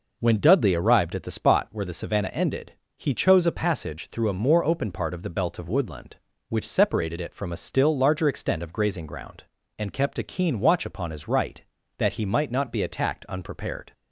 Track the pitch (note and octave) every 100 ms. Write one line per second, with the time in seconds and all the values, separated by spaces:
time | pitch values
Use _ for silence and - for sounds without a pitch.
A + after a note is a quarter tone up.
0 | _ _ A#2 A2 C#3+ F#3 A2+ E2+ F#2+ A#2
1 | F2 F#2+ - - C#3+ F2+ - G#2+ F#2 -
2 | F2+ G#2 G2+ - F3 E2+ - _ _ _
3 | - B2 F#3+ F#3+ E3+ - E3+ D3+ E2+ D#2
4 | - - A2 F#2 A#2+ E3 D3 E3+ A2+ -
5 | E2+ E2+ F#2 E2+ F2+ - E2 A#2+ A2+ B1+
6 | - - _ _ _ A2+ - - G3+ G#2+
7 | E2 E2+ E2+ - F2+ E2+ - C3 C#3+ D3
8 | C3+ D#3 D#3 - - E2+ E2 F2 G#2+ F#2
9 | D#2 D2 - - - _ _ - G2+ -
10 | C#3 - G#2+ - F3+ A2+ B2 F3+ - -
11 | E2+ D#2 G#2 C3 D2+ - _ _ _ -
12 | G#2+ - G2+ A#2 D3+ B2+ C#3+ A2 F2 -
13 | A#2 - - F#2 - - G2 C#2 - _
14 | _